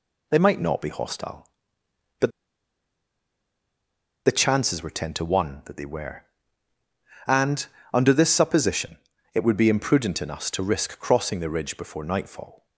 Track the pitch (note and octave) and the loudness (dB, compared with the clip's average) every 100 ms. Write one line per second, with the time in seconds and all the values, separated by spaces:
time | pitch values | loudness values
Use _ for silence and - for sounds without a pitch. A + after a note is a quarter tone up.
0 | _ _ _ D#3 G3 F3+ E2+ D2 D2+ - | _ _ _ 4 4 2 -2 -2 -4 -6
1 | A#1+ - - - _ _ _ _ _ _ | -8 -8 -10 -14 _ _ _ _ _ _
2 | _ _ A#2 _ _ _ _ _ _ _ | _ _ -2 _ _ _ _ _ _ _
3 | _ _ _ _ _ _ _ _ _ _ | _ _ _ _ _ _ _ _ _ _
4 | _ _ - - - C3+ B2 F2 D#2+ - | _ _ -2 0 0 2 0 -6 -8 -8
5 | D#2+ D#2+ E2+ F#2 D#2 C#2 - C#2+ C#2+ D#2 | -8 -6 0 0 0 -8 -14 -12 -10 -10
6 | D2 - _ _ _ _ _ _ _ _ | -10 -14 _ _ _ _ _ _ _ _
7 | _ - - C3 C#3 C#3+ - _ - A#2+ | _ -12 0 2 2 -2 -6 _ -2 4
8 | C3 C3+ E3 - D#3+ E3 G#2+ - - - | 6 6 4 4 4 4 2 -2 -8 -14
9 | _ _ _ - A2 G2+ A2 G#2+ - D3 | _ _ _ 0 0 4 4 2 2 2
10 | A2 E2+ D2 D2+ - - F#2+ G2+ - - | 2 -4 -6 -8 -8 -4 -2 -2 -4 -10
11 | - B2 - F#2+ E2 D#2+ D2 - D2 D#2 | 0 2 2 -4 -4 -4 -6 -10 -10 -10
12 | D#2 F#2+ - - - - _ | -4 -4 -4 -16 -18 -20 _